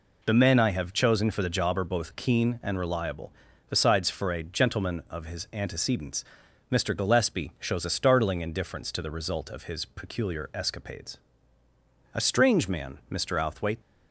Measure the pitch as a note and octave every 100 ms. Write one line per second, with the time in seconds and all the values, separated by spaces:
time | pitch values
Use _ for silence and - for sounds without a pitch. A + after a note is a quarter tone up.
0 | _ _ - A2+ C3 B2+ A2+ F#2 F2 -
1 | A#2+ G#2+ G#2+ G2+ F2+ E2+ F2 F#2 F2 F2+
2 | D#2+ - - A#2 A#2 A#2+ G#2 F#2+ F2 E2+
3 | E2 C#2+ - - - _ _ - B2 G2+
4 | F2 - G2 E2+ E2 - B2 A2 F#2+ E2+
5 | - E2+ E2 E2+ - G#2+ G2 F2+ - A#2
6 | D2 - - - _ _ _ B2 - F#2+
7 | G2 A#2 A2+ - C#2+ _ - F2+ E2+ -
8 | C#3 B2+ G#2 F2 E2 E2 F2+ D#2 - -
9 | D#2+ D#2+ E2 E2 D#2 - - D#2+ - -
10 | - - G2+ D#2 C#2+ - F2+ - - B1
11 | - - _ _ _ _ _ _ _ _
12 | _ - - - C4 G3+ F#2+ E2 C2+ C2
13 | _ G2 - E2+ D#2 - G#2 A2+ _ _
14 | _